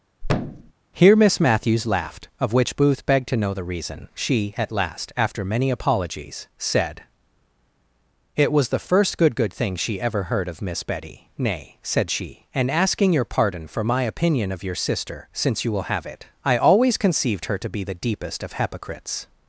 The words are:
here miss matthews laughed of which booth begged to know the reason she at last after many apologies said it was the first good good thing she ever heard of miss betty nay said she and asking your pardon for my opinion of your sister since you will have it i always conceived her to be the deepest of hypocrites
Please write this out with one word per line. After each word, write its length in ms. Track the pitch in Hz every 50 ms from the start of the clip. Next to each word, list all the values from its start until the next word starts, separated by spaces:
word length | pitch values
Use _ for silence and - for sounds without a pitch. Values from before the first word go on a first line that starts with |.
| _ _ _ _ - - - - - - - - - - _ _ _ _ _
here 200 | - 175 190 214
miss 240 | 214 220 196 - -
matthews 460 | 170 131 113 110 - 113 110 117 113
laughed 420 | 117 101 90 80 - - - - - _ _
of 140 | 131 110
which 240 | 110 127 123 - -
booth 280 | - 143 143 139 - -
begged 220 | - 135 135 127
to 100 | - 135
know 160 | 113 107 98
the 140 | 98 98 90
reason 400 | 90 90 85 78 - 78 73 - - _
she 400 | - - - 139 113 101 101 -
at 140 | - 113 -
last 400 | 113 104 92 87 - - - - -
after 260 | 127 117 107 - -
many 260 | 95 95 107 123 131 135
apologies 760 | 127 - - 147 123 101 90 82 - - 69 - - - - _ _
said 460 | _ - - - 113 87 76 76 - - _ _ _ _ _ _ _ _ _ _ _ _ _ _ _ _ _ _ _ _ _ _ _ _ _ _
it 160 | - 147 123
was 160 | 147 147 131 -
the 100 | - 113
first 400 | - - 180 196 202 - -
good 180 | - 170 151 117
good 200 | - 117 98 -
thing 200 | - 127 101 90
she 240 | 87 - - 107 92
ever 260 | 120 120 107 104 92
heard 240 | 82 117 104 90 87
of 120 | 82 -
miss 220 | 95 92 85 -
betty 480 | - - 92 80 80 - - - _ _ _
nay 400 | - 131 113 92 - - - _ _ -
said 260 | - - 135 101 -
she 380 | - - 92 78 - _ _ _ -
and 160 | 143 123 127
asking 420 | 147 160 185 185 - - 202 190 175
your 100 | 139 120
pardon 440 | _ - - 117 101 90 85 80
for 160 | 78 - 120 104
my 180 | 117 120 131
opinion 480 | 127 113 - - 165 170 156 127 104 92
of 140 | 95 87 -
your 100 | 92 87
sister 540 | - - - 117 - - - - 71 - _
since 320 | _ - - 139 113 - -
you 80 | 117
will 220 | 107 98 90 - 110
have 140 | 90 80
it 180 | 78 - _ - - _ _ _
i 140 | 143 127
always 400 | 117 131 147 180 220 254 262 220
conceived 480 | - - 190 156 - - 127 104 92 -
her 140 | - 107 92
to 100 | - 107
be 140 | 92 104 95
the 100 | 90 95
deepest 480 | 90 - 120 107 - - 82 - -
of 120 | - 87 -
hypocrites 760 | - 120 - - 90 - - - - _ - - - - _ _ _ _